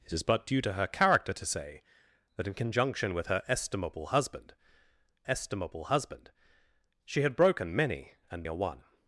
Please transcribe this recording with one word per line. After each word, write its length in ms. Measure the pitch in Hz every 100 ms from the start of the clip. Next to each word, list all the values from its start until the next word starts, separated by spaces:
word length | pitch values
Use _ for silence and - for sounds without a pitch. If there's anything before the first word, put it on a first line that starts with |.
It 80 | -
is 100 | 82
but 240 | - 113 -
due 160 | 135
to 120 | 113
her 140 | 95 95
character 460 | - 196 147 -
to 120 | - 90
say, 360 | 95 73 76 _ _ _ _ _ -
that 120 | 92
in 60 |
conjunction 600 | 98 117 117 135 120 104
with 140 | 87 -
her 140 | 95 -
estimable 600 | 123 - 101 87 80 78
husband 460 | 139 135 - - - _ _ _ _ _ _ -
estimable 580 | 131 - 98 87 82 76
husband, 440 | 143 - - - _ _ _ _ _ _ _
she 180 | - 147
had 140 | 143 123
broken 400 | 185 180 85 95
many 380 | 151 73 65 _ _
and 160 | 87 80
a 80 |
one. 300 | 82 92 71 - _